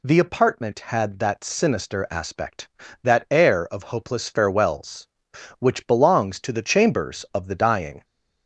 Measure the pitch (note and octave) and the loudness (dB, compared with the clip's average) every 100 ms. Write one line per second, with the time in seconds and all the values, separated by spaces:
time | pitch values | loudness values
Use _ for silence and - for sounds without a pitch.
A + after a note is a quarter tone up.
0 | C3 E3+ F3 - A#3 - A2 - - A#2 | 4 2 2 2 0 0 -10 -10 -4 -2
1 | G#2+ F#2+ G#2 - - - E3 G#2+ - G2+ | -2 -2 -2 -2 -8 -2 0 0 -4 -6
2 | - E2 D#2+ - D2+ - - _ - - | -6 -6 -8 -10 -10 -10 -20 _ -20 -4
3 | A#2+ A#2+ - D3 E3 F#2 E2+ G#2+ - A#2 | 2 2 2 4 4 2 -2 -10 -8 -10
4 | - B2 - - G2+ F#2+ F#2+ D2 - - | -6 -8 -4 0 2 4 0 -2 -12 -20
5 | - _ _ - - - B2+ - - A#2+ | -20 _ _ -20 -20 -2 -2 -2 0 4
6 | D3+ F3 G2+ F#2+ - A2+ G#2+ F#3+ A3 A2 | 6 4 0 -8 -8 -6 0 2 2 2
7 | C#2 - - G2+ F#2 F#2 A2 G#2+ D2+ C2 | -4 -10 -8 -8 -6 0 0 0 -4 -14
8 | _ _ _ _ | _ _ _ _